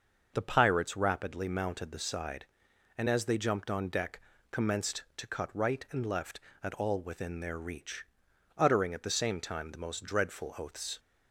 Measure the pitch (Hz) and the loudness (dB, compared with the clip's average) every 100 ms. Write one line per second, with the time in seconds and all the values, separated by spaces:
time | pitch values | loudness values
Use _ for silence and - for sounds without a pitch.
0 | _ _ _ - - 135 117 87 85 95 | _ _ _ -4 2 6 8 6 2 2
1 | 98 90 95 85 95 92 92 87 82 78 | 2 2 -4 -4 -2 0 0 -4 -8 -6
2 | - 95 78 69 - _ _ _ _ - | -4 -4 -4 -8 -12 _ _ _ _ -2
3 | 117 120 113 113 113 101 - 98 95 92 | 2 2 2 2 2 0 0 -2 0 0
4 | 87 - - _ _ - 110 104 - - | -2 -8 -20 _ _ 0 2 2 -2 -6
5 | - - - - 92 101 110 135 - 139 | -10 -14 -8 -4 -4 0 0 0 -4 -4
6 | 110 92 80 - - - 98 - 107 98 | 0 -2 -2 -14 -18 -8 -8 -2 0 0
7 | 87 85 87 85 85 82 85 82 - - | -2 -6 -6 -4 -4 -4 -6 -8 -10 -12
8 | - _ _ _ _ - 151 117 90 85 | -14 _ _ _ _ 4 6 6 4 0
9 | 101 - 117 92 - 82 78 80 85 82 | -2 0 0 -2 -4 -6 -6 -8 -8 -8
10 | 85 101 92 - - - 76 - - - | 0 2 2 -2 -10 -8 -10 -8 -8 -8
11 | _ _ _ | _ _ _